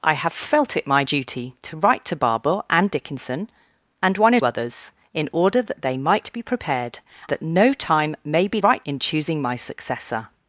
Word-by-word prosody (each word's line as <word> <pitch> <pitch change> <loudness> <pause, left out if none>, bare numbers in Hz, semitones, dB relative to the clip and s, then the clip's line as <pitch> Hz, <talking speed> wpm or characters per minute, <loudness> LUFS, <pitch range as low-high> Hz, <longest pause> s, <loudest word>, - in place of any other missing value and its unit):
I 155 - +5
have 165 +2 -2
felt 300 -3 +1
it - - -2
my 140 0 +4
duty 130 -2 -2
to 165 - -10
write 200 +6 +3
to 175 - -1
Barbour 115 -6 0
and 170 +5 +4
Dickinson 140 - -6 0.5
and 185 +1 +2
one 225 +2 +6
or 245 - +6
others 120 0 -3 0.2
in 155 -3 -2
order 190 +9 +3
that - - -9
they 130 -1 -2
might 140 +10 +1
be 235 - -8
prepared 140 - -4 0.3
that - - -3
no 190 +11 +4
time 155 - +1
may 165 +6 +1
be 215 -1 -2
write 200 -1 +3
in 140 -2 -5
choosing 155 +1 0
my 125 0 -2
successor. - - -2
155 Hz, 190 wpm, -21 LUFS, 135-200 Hz, 0.5 s, one